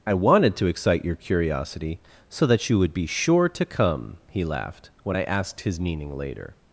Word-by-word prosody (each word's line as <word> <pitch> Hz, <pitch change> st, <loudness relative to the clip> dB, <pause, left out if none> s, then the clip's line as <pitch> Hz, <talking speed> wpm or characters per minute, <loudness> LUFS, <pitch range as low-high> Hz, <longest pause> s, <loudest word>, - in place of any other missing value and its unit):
"I 105 Hz, -, +2 dB
wanted 90 Hz, -, +6 dB
to -, -, 0 dB
excite -, -, +1 dB
your 85 Hz, -1 st, -2 dB
curiosity 80 Hz, -2 st, -3 dB, 0.3 s
so -, -, +1 dB
that 120 Hz, -2 st, +3 dB
you 110 Hz, -5 st, +4 dB
would 90 Hz, -5 st, +2 dB
be 90 Hz, -1 st, -2 dB
sure 170 Hz, -, +3 dB
to 180 Hz, -, -3 dB
come," -, -, -1 dB
he 95 Hz, -, -3 dB
laughed, 75 Hz, -6 st, -7 dB
when 95 Hz, -2 st, -2 dB
I 95 Hz, -, 0 dB
asked 95 Hz, 0 st, -3 dB
his 90 Hz, -5 st, -4 dB
meaning 75 Hz, -5 st, -5 dB
later. 70 Hz, 0 st, -10 dB
90 Hz, 195 wpm, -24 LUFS, 80-100 Hz, 0.3 s, wanted